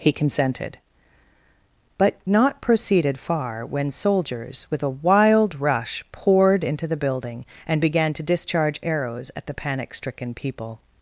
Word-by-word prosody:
He 150 - +4
consented. 140 -3 0 1.2
But 195 +1 +3
not 230 +8 +3
proceeded 185 - +4
far 125 -8 -5
when 145 0 -4
soldiers, 135 - +1
with 155 -1 -5
a 140 - 0
wild 200 +7 +4
rush, 135 -5 -1
poured 190 -2 +3
into 150 +2 -3
the 160 0 -3
building 130 -4 -5 0.2
and 160 -2 -1
began 160 -1 +1
to 160 - -4
discharge 160 -2 0
arrows 130 -5 -4
at - - -11
the 145 - -8
panic 135 -2 -6
stricken 125 -2 -6
people. 115 -4 -9
150 Hz, 140 wpm, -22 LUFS, 130-175 Hz, 1.2 s, He